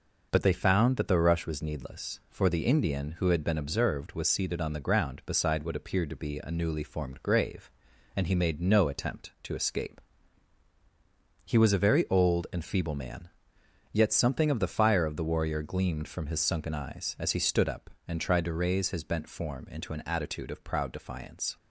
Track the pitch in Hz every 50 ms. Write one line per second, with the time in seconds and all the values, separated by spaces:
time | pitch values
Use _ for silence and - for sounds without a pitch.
0 | _ _ _ _ _ _ - 95 - 98 90 - - 98 92 101 113 127 131 120
1 | 98 - 95 85 85 85 85 82 - 90 78 71 80 78 76 69 67 - - -
2 | - - - - _ _ - - 101 92 82 82 67 90 147 160 110 80 69 71
3 | 71 76 82 - 98 90 87 82 76 85 80 78 71 73 82 110 120 107 76 69
4 | 73 - - 82 80 - - - 95 85 85 82 82 78 76 76 69 90 101 107
5 | 85 69 67 - _ - 85 - - 80 78 78 73 82 76 76 - - - 92
6 | 85 73 76 - 82 73 73 76 - 69 82 82 85 82 78 76 73 - - 85
7 | 73 65 65 - - 101 107 113 80 52 - - - - _ _ _ _ _ -
8 | _ _ - 101 90 82 92 87 87 82 78 76 87 92 107 107 87 71 69 -
9 | - 71 - - - - _ _ - - 82 - - - _ - 64 - - -
10 | - _ _ _ _ _ _ _ _ _ _ _ _ _ _ _ _ _ _ _
11 | _ _ _ _ _ _ _ _ _ - - 113 113 107 101 90 95 101 127 160
12 | - - 98 95 92 90 87 87 85 - - 87 78 - - 95 82 82 73 71
13 | 65 58 58 - 87 - _ _ _ _ _ _ _ _ _ _ _ _ - 104
14 | 110 - - - - 127 139 - 156 151 143 110 95 85 - - 107 110 107 92
15 | 82 78 76 78 82 80 80 80 80 80 78 78 78 - - 92 95 90 82 76
16 | 76 - - 90 80 73 82 78 - - 90 80 73 78 78 73 71 69 - -
17 | - - - - 85 - - 92 - - - 113 95 76 64 62 _ - - _
18 | _ - 85 82 - - 90 87 82 82 80 82 87 90 92 98 92 - - 82
19 | 73 _ 87 80 76 - - - 87 76 71 65 - - - 80 - - 82 76
20 | - - 85 82 76 - - - 67 69 76 - _ - - 76 71 69 - 73
21 | - - 65 64 58 - 82 - - - - _ _ _